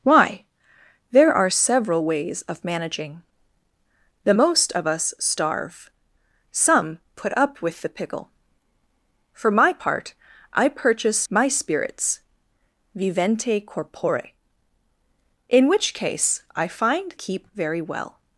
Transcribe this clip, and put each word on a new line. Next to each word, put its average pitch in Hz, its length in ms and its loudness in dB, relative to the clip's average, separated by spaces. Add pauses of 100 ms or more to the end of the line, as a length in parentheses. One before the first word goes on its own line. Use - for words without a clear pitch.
"Why, 269 420 4 (680)
there 294 200 8
are 185 200 2
several 202 520 0
ways 160 400 -4
of 165 220 -10
managing. 165 560 -8 (1000)
The 208 100 4
most 311 400 4
of 165 160 -4
us 160 320 -2
starve: - 720 -4 (640)
some 170 480 2 (160)
put - 200 -4
up 277 240 0
with 165 220 -4
the 160 60 -6
pickle: - 420 -10 (1000)
for - 180 0
my 247 220 4
part - 420 -6 (380)
I 247 160 2
purchase 226 640 -2
my 233 160 2
spirits - 720 -4 (760)
vivente 196 640 -2
corpore, 170 720 -6 (1160)
in 254 180 6
which 403 260 0
case - 500 -4 (120)
I 165 140 -2
find 320 480 -4
keep - 420 -10
very 170 260 -4
well." - 380 -10 (180)